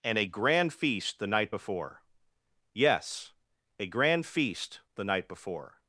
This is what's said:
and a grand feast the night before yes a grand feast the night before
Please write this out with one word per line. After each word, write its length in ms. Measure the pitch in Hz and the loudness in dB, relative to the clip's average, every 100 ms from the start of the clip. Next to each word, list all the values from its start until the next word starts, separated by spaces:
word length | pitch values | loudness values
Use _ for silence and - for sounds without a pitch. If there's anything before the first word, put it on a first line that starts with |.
and 140 | 117 110 | 2 2
a 80 | |
grand 500 | 101 104 123 165 170 | 0 0 2 4 2
feast 460 | - 151 104 - - | 0 -2 0 -4 -6
the 80 | 101 | 0
night 240 | 107 107 | 0 0
before 540 | 101 - 92 69 - _ _ _ _ _ _ _ | -4 -6 -6 -6 -12 _ _ _ _ _ _ _
yes 600 | 107 143 90 - - - _ _ _ _ - | 2 4 4 0 -12 -14 _ _ _ _ -10
a 80 | 95 | -6
grand 400 | 110 147 170 160 | 0 2 2 0
feast 540 | 170 131 - - - _ | -2 -2 -2 -10 -14 _
the 100 | - | -8
night 240 | 98 95 - | -2 -2 -2
before 520 | - - 85 64 _ | -12 -8 -10 -10 _